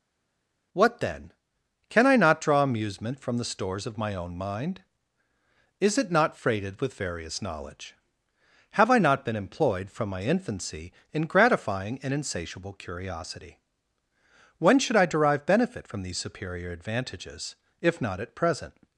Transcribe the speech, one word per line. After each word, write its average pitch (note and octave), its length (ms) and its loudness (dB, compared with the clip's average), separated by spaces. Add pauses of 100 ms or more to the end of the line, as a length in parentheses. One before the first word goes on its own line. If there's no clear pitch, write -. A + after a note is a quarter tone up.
(720)
What A3 280 2
then? D#2 320 -6 (560)
Can A#3 180 6
I C4+ 80 6
not D#3+ 240 6
draw C#3+ 240 4
amusement A2 560 -2
from A#2+ 180 -4
the A#2+ 140 -4
stores F#2+ 340 -6
of A2 120 -8
my G#2+ 180 -2
own F2 220 -6
mind? G#2 460 -6 (960)
Is G#3 160 2
it A3+ 140 -2
not D#3+ 260 2
freighted G2+ 420 -2
with C3 140 -4
various E2+ 480 -6
knowledge? D2+ 540 -10 (760)
Have G#3+ 180 4
I B3+ 80 6
not D3+ 280 4
been A2+ 100 -4
employed G2 540 -2
from - 180 -6
my F#2+ 140 -6
infancy G2+ 720 -4 (180)
in D#3 120 -4
gratifying C#3 760 2
an C3+ 120 -4
insatiable G2 580 -8
curiosity? F2 880 -12 (1000)
When G#3 200 6
should B3 160 -2
I F#3+ 100 8
derive D3 400 2
benefit G#3+ 440 0
from G2+ 160 -8
these F2+ 160 -6
superior F2 520 -8
advantages, - 840 -8 (260)
if E3+ 180 2
not G2 220 -4
at - 140 -10
present?" D#3+ 440 -2 (180)